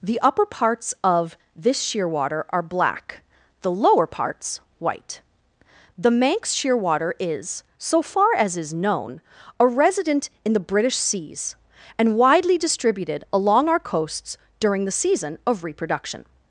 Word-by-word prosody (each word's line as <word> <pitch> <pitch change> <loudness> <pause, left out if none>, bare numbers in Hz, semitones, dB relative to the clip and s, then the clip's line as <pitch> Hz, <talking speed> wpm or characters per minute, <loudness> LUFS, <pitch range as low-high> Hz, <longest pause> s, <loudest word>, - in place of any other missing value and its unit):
The 225 +5 -2
upper 410 +11 +4
parts 230 - -1
of 170 -3 +1 0.2
this 245 +11 +1
Shearwater 155 - -2
are 180 -1 -1
black, 180 +1 -2 0.4
the 185 - -1
lower 375 - +4
parts - - -5 0.2
white. - - -6 0.7
The 240 - +3
Manx 265 - +2
Shearwater 175 - +1
is, 170 -4 -5 0.2
so 325 +1 +1
far 400 +8 +3
as 195 -5 +1
is 160 -2 -7
known, 165 - -3 0.4
a 240 - +7
resident 300 +2 +1
in 215 - +1
the 200 -6 -1
British 210 +6 +2
seas, 180 -8 -2 0.4
and 225 -1 +3
widely 325 +10 +6
distributed 220 - -1
along 205 +9 +4
our 330 - +4
coasts 165 - -5 0.2
during 200 -2 +1
the 195 - -2
season 355 - 0
of 240 -7 0
reproduction. 165 0 -6
215 Hz, 140 wpm, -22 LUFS, 175-270 Hz, 0.7 s, a